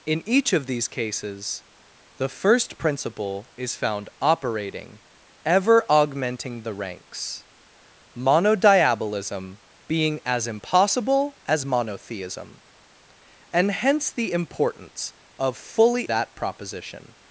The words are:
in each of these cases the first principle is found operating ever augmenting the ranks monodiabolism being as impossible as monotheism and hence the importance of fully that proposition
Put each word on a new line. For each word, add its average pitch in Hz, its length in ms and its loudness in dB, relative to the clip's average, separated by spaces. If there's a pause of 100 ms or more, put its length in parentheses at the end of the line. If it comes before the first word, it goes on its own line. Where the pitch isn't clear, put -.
in 156 200 -2
each 254 260 2
of 151 140 0
these 123 220 -4
cases 104 760 -8 (540)
the 135 120 -2
first - 480 0
principle 104 760 -4
is 123 200 -6
found 104 340 -4 (100)
operating 107 800 -2 (440)
ever 196 420 4
augmenting 135 760 0
the 110 100 -4
ranks - 720 -10 (720)
monodiabolism 127 1400 2 (300)
being 156 380 0
as 120 220 -2
impossible 208 960 0
as 143 220 0
monotheism 101 960 -6 (920)
and 190 200 2
hence 269 420 0
the 226 180 -4
importance 147 840 -4 (220)
of 131 200 -2
fully 240 500 2
that 113 280 -2
proposition 98 800 -10 (160)